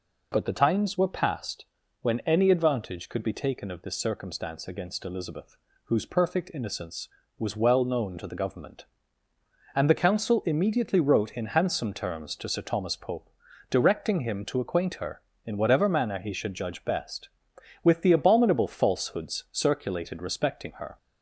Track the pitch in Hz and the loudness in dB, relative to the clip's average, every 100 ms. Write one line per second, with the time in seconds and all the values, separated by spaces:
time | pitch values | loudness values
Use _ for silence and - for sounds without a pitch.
0 | _ _ _ 107 98 95 143 190 202 - | _ _ _ -2 -2 2 2 4 0 0
1 | 190 - 117 82 - - - _ _ _ | 0 2 -2 -2 -8 -14 -18 _ _ _
2 | 120 120 165 165 190 175 160 131 - 90 | -2 -2 2 4 4 4 4 0 -4 -10
3 | - 104 110 101 135 131 101 90 92 - | -6 -4 -2 -2 -4 -4 -8 -8 -8 -4
4 | 113 104 95 - 85 82 - 90 90 - | -4 -4 -8 -8 -8 -8 -10 -8 -8 -8
5 | 90 92 87 78 - _ _ _ _ 113 | -6 -6 -6 -10 -14 _ _ _ _ 0
6 | - - 175 185 165 147 110 - 85 - | 2 0 0 -2 -6 -8 -6 -8 -10 -12
7 | - _ _ _ 107 101 117 131 127 123 | -14 _ _ _ -6 0 2 4 2 -2
8 | 101 87 95 90 95 - 76 - - _ | -2 -6 -8 -6 -6 -6 -16 -18 -20 _
9 | _ _ _ _ _ _ _ 139 147 151 | _ _ _ _ _ _ _ 0 2 4
10 | 175 214 - 233 - 151 202 220 233 190 | 4 2 2 2 2 2 2 0 0 2
11 | 143 127 107 - 110 - 175 - 107 - | 6 4 4 -4 0 2 2 0 -4 -4
12 | 95 82 78 - 107 - - 107 92 - | -6 -6 -8 -8 -6 -6 -4 -4 -4 -8
13 | - 85 _ _ _ - _ 131 147 214 | -6 -8 _ _ _ -20 _ 4 4 2
14 | - 190 117 101 104 127 123 175 185 - | 0 0 -2 -4 -2 -2 0 0 -2 -4
15 | 78 - _ _ - 104 110 131 202 160 | -8 -8 _ _ -8 -2 2 4 4 2
16 | 117 98 104 95 104 92 90 87 - 92 | -2 -4 -6 -6 -6 -6 -6 -6 -4 -4
17 | - - - _ _ - - - 170 165 | -6 -14 -14 _ _ -20 -20 2 2 4
18 | 185 165 180 226 233 135 98 - 113 92 | 4 6 6 6 4 4 0 2 2 2
19 | - 85 80 - - - 143 143 - 90 | -4 -6 -8 -10 -8 -2 0 0 -4 -6
20 | 85 82 87 - 143 - 127 - 71 - | -6 -8 -6 -2 -2 -2 -14 -10 -12 -12
21 | _ _ | _ _